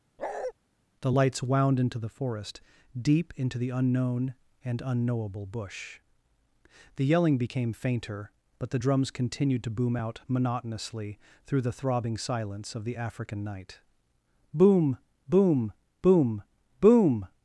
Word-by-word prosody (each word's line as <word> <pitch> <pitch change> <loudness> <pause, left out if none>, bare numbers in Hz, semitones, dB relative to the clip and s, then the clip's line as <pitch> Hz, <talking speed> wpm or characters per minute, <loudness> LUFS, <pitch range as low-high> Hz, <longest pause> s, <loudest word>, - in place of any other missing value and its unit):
The 130 - 0
lights 130 0 +3
wound 135 0 +3
into 125 0 0
the 115 0 -7
forest, 110 -4 -7 0.4
deep 150 +7 +2
into 130 -3 -3
the 125 +1 -3
unknown 125 0 0 0.3
and 120 -1 -4
unknowable 120 -5 -3
bush. 100 -2 -10 1.0
The 135 - 0
yelling 160 -2 +4
became 120 -1 -3
fainter, 105 -3 -5 0.3
but 125 - -7
the 135 - -1
drums 135 0 +1
continued 125 0 -2
to 120 - -5
boom 120 +2 -1
out 115 -1 -6
monotonously 115 -4 -4 0.3
through 140 -1 0
the 125 -2 -3
throbbing 120 -4 -2
silence 105 -1 -6
of 115 - -7
the 120 +2 -6
African 115 -2 -8
night. 100 -3 -12 0.7
Boom, 170 -6 +6 0.3
boom, 165 - +4 0.3
boom, 145 - +5 0.4
boom! 180 - +7
125 Hz, 125 wpm, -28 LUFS, 115-135 Hz, 1.0 s, boom